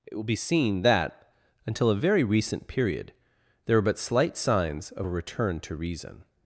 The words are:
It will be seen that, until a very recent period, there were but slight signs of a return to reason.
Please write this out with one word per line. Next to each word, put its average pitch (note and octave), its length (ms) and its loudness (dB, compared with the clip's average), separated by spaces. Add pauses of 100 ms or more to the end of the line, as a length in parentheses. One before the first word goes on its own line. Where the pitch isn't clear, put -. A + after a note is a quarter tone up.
It - 100 -14
will A2 80 -6
be A2+ 120 -2
seen A2 460 0
that, F#2 500 2 (340)
until A#2 240 2
a G#2 60 4
very E3 280 2
recent G#2 440 0
period, E2+ 460 -4 (520)
there A2+ 120 4
were A2 40 6
but G2+ 180 2
slight C3 360 0
signs E2+ 560 0
of F#2+ 160 -6
a F#2 40 -2
return F2 520 -2
to - 140 -10
reason. E2 500 -8 (220)